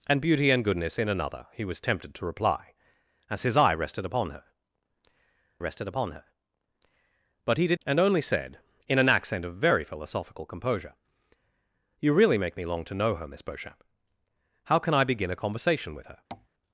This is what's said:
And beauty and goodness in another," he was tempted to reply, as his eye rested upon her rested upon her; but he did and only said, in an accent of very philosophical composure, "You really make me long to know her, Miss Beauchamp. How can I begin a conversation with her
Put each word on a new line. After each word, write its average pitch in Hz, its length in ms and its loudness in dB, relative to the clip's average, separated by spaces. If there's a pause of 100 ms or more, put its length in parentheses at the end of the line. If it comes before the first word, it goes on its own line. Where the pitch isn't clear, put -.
And 143 120 2
beauty 143 300 4
and 127 160 4
goodness 87 320 0
in 110 100 0
another," 82 460 -2
he 113 100 -6
was 92 160 -4
tempted 95 360 -4
to - 100 -6
reply, 87 480 0 (560)
as 104 140 -4
his 117 120 2
eye 120 200 6
rested 80 280 -4
upon 92 280 -2
her 71 120 -14 (1160)
rested 87 260 -4
upon 98 260 -2
her; 76 120 -14 (1200)
but 117 140 2
he 170 100 2
did 170 180 0
and 139 140 0
only 185 220 4
said, 67 380 -4 (280)
in 135 120 2
an 131 100 4
accent 98 360 0
of 87 120 -8
very 113 260 2
philosophical 78 640 -8
composure, 92 480 -6 (1040)
"You 147 140 2
really 165 260 4
make 90 180 -4
me 90 80 -8
long 85 200 -4
to 101 100 -8
know 101 220 0
her, 78 100 -10
Miss 69 160 -16
Beauchamp. - 400 -14 (840)
How 160 140 4
can 160 160 0
I 135 80 4
begin 98 280 0
a 90 60 -4
conversation 110 560 -2
with 71 140 -14
her - 120 -18 (560)